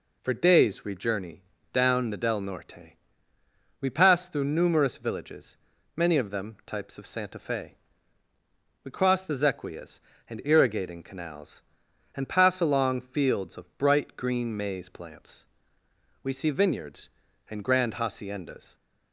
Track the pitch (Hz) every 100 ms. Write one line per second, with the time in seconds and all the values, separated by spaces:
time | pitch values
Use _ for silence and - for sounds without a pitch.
0 | _ _ - 117 180 175 120 - 101 95
1 | 117 110 90 80 _ _ _ 123 127 127
2 | 120 101 117 110 98 90 - - 85 _
3 | _ _ _ _ _ _ _ _ 135 131
4 | 190 175 - 147 139 156 175 160 135 -
5 | 120 92 78 85 - - _ _ _ -
6 | 175 156 104 98 104 110 - 107 98 -
7 | 101 - 104 104 - 113 82 _ _ _
8 | _ _ _ _ _ _ _ _ 135 -
9 | 190 190 - 135 139 - 95 78 76 -
10 | _ _ _ 113 143 156 131 104 87 85
11 | - 92 85 76 78 - _ _ _ _
12 | _ - 135 - 185 - 160 139 131 127
13 | 127 147 135 110 90 - - _ 139 143
14 | - - 127 123 120 107 104 92 87 -
15 | 85 76 - - _ _ _ _ _ _
16 | _ _ 135 131 156 139 202 104 76 -
17 | - _ _ _ _ 107 101 127 120 104
18 | 117 - 101 101 80 73 - _ _ _
19 | _